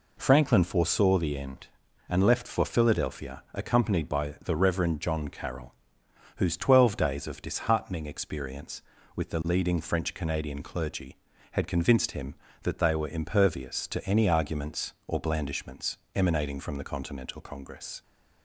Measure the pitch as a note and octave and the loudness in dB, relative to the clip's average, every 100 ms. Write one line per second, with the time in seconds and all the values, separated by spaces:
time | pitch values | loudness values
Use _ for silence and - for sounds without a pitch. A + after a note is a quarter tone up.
0 | _ - - C#3+ D3+ G#2+ E2+ F2+ E2+ - | _ -6 4 4 6 4 4 2 0 4
1 | G2 F#2+ D#2+ C#2+ C2+ C2 - _ _ _ | 4 4 0 -4 -6 -10 -18 _ _ _
2 | - F2+ G2 B2 - - E2 - A#2 G2+ | -2 2 4 4 0 -2 0 2 2 2
3 | C2+ - C2+ C2+ _ - - B2 G#2+ F#2 | 0 -4 -12 -12 _ -10 0 2 4 0
4 | D2 D2 D2 - - D#2+ F#2+ F2+ E2+ D#2 | 0 -2 -4 -6 -4 2 2 4 0 0
5 | F2 D#2+ D2+ - C2+ B1+ B1+ _ _ _ | -2 -2 -4 -6 -8 -8 -12 _ _ _
6 | _ _ - - F2+ - - C3 A#2+ - | _ _ -20 -2 -2 0 4 6 6 4
7 | D2 C#2 D#2 D2 D2+ - - A2 - F2 | -2 -2 -6 -8 -8 -6 0 0 0 -6
8 | D2+ - - D2+ C2+ C#2 D2+ - _ _ | -6 -8 -8 -6 -6 -8 -10 -14 _ _
9 | _ - E2+ E2 E2 F2+ F2 F2 - E2+ | _ -6 -4 -2 0 0 2 0 0 -2
10 | D#2 - E2 D#2+ D2+ C#2+ - F2 D#2 - | -2 -4 -2 -2 -2 -8 -6 -4 -4 -6
11 | C2+ - _ _ _ - E2+ F2 E2 A#2 | -14 -16 _ _ _ -4 0 2 4 4
12 | - D2 C2+ - - _ F2+ E2 E2 D#2+ | 2 -6 -8 -10 -20 _ -6 0 0 2
13 | D2+ E2 D#2+ G#2 G2 D2 B1+ - - - | -2 -4 0 4 4 2 -8 -10 -6 -6
14 | - G#2 G#2 E2 D#2 D2+ D2 - - _ | 0 2 4 2 2 -4 -4 -6 -10 _
15 | - D#2 D#2+ D#2 D2 - - C2 - - | -4 -2 0 -2 -2 -6 -8 -10 -10 -10
16 | _ G2+ F#2 D#2+ C#2+ C#2 - C#2+ C#2+ C#2+ | _ 0 2 2 -2 -4 -6 -8 -6 -6
17 | B1+ C2+ C2 C#2 - C#2+ C2+ - - - | -6 -10 -10 -14 -12 -12 -12 -14 -14 -16
18 | _ _ _ _ | _ _ _ _